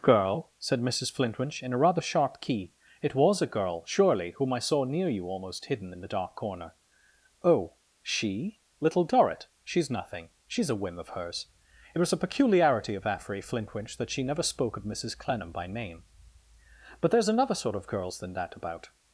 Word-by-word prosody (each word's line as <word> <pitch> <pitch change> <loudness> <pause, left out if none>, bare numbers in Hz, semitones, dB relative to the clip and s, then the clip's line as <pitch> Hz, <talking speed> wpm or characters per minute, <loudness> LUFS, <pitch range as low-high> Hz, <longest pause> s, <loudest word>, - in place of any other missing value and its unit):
'Girl?' 100 +13 +5
said 135 -3 0
Missus 125 +1 0
Flintwinch 130 +2 -2
in 125 -1 -5
a 125 - +3
rather 170 -1 +6
sharp 140 -3 +1
key. 95 -6 -3 0.3
'It 150 - 0
was 165 +9 +6
a 165 - +2
girl, 90 -8 -3
surely, 175 - +4
whom 135 +7 -1
I 125 - +1
saw 140 +3 +2
near 160 +8 0
you 95 - -2
almost 95 -1 -7
hidden 95 -10 -5
in 90 - -14
the 95 - -11
dark - - -4
corner?' - - -7 0.7
'Oh! - - +4 0.3
She? 115 - -2 0.2
Little 160 +3 +4
Dorrit? 250 +9 +4 0.2
She's 170 -7 0
nothing; 85 -7 -6 0.2
she's 235 - 0
a - - +1
whim 100 -4 -5
of - - -11
hers.' 85 -2 -6 0.4
It 165 - -2
was 175 +1 +3
a - - +2
peculiarity 185 - +4
of 95 - -9
Affery 100 -1 -3
Flintwinch 110 0 -6
that - - -4
she 135 - -1
never 145 +6 -1
spoke 115 -8 0
of 105 - -12
Missus 105 - -5
Clennam 85 - -4
by 85 +1 -6
name. 95 -5 -9 1.0
'But 165 - +4
there's 230 -2 +6
another 220 -1 +4
sort 105 - -2
of 100 - -6
girls 90 -4 -5
than 90 +1 -9
that 95 - -6
about. 85 0 -9
120 Hz, 190 wpm, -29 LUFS, -, 1.0 s, rather